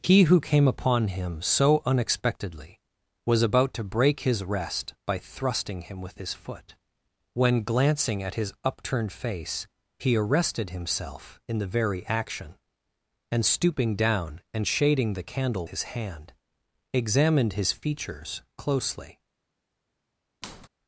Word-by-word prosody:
He 190 +2 +9
who 175 0 +7
came 145 0 +5
upon 120 -4 +2
him 90 -3 -6
so 150 +7 +5
unexpectedly 110 -10 -1 0.4
was 115 -1 +3
about 125 +4 +4
to 115 - -4
break 125 +8 +2
his 120 -6 0
rest 95 -2 -4
by - - -1
thrusting 90 -4 -4
him 95 +1 -11
with 90 0 -11
his 95 -2 -5
foot, - - -13 0.6
when, 125 -1 +4
glancing 120 -2 +1
at 95 - -5
his 110 -3 -3
upturned 130 -4 -2
face, 95 -9 -5 0.3
he 130 -3 +2
arrested 115 - +1
himself 90 -2 -5
in 115 -1 -2
the 100 - -3
very 100 -2 -1
action, 110 0 -4 0.8
and 115 -2 +1
stooping 130 - +3
down 100 -7 0
and 105 -2 -2
shading 135 - +3
the 90 -2 -7
candle 120 -6 -3
his - - -3
hand, 95 -10 -8 0.6
examined 130 +1 +3
his 100 -1 +1
features 150 -1 -6 0.2
closely. 135 -4 -3
115 Hz, 130 wpm, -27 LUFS, 95-130 Hz, 0.8 s, He